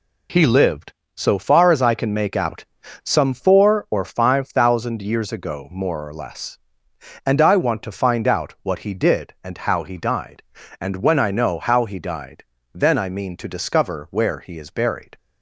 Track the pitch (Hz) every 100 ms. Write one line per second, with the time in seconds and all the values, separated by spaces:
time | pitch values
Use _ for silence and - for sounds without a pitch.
0 | _ _ _ 175 147 123 117 73 - _
1 | _ - - 101 - 151 180 143 123 117
2 | 113 104 104 101 85 - - _ - -
3 | - - 135 127 185 196 208 214 - 101
4 | 92 - 117 135 131 131 120 120 120 113
5 | 101 113 107 107 87 76 71 90 95 80
6 | 76 76 67 - - - _ _ _ _
7 | - - - 139 156 196 127 110 - -
8 | 127 120 113 98 73 - 95 90 107 95
9 | 165 101 73 _ 92 90 - 90 78 92
10 | 113 120 60 69 _ - - - 98 92
11 | 120 156 107 101 113 82 - 123 113 95
12 | 90 80 67 71 _ _ _ 90 147 135
13 | 95 95 95 87 95 87 - 160 123 78
14 | 76 98 110 73 - 82 73 - 117 82
15 | - - _ _